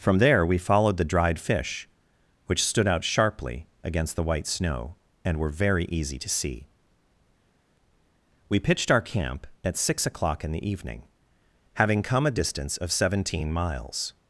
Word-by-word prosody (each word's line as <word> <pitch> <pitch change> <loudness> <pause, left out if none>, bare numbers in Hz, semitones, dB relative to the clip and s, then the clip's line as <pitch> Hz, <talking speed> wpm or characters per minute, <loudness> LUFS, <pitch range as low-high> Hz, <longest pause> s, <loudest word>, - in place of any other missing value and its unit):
From 100 -1 +4
there 130 -2 +7
we 90 +2 +2
followed 100 +2 +3
the 90 - +1
dried 85 0 +2
fish, - - -3 0.6
which - - +3
stood - - +3
out - - +2
sharply 105 - 0 0.2
against 80 -1 -3
the 85 - -1
white 80 -2 -2
snow 70 -9 -3 0.3
and 85 -4 -1
were 80 -1 -2
very 90 +2 +1
easy 75 -5 -4
to - - -8
see. - - -1 1.8
We 100 - +3
pitched 170 - +2
our 120 - +6
camp 70 - -5 0.2
at - - -2
six - - +2
o'clock - - -3
in 80 - -5
the 85 +6 -4
evening, 100 - -9 0.7
having 110 -1 +4
come 125 +7 +1
a 150 - +4
distance 70 - -2
of 90 -1 -6
seventeen 95 -5 0
miles. 80 -7 -4
90 Hz, 160 wpm, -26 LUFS, 80-100 Hz, 1.8 s, there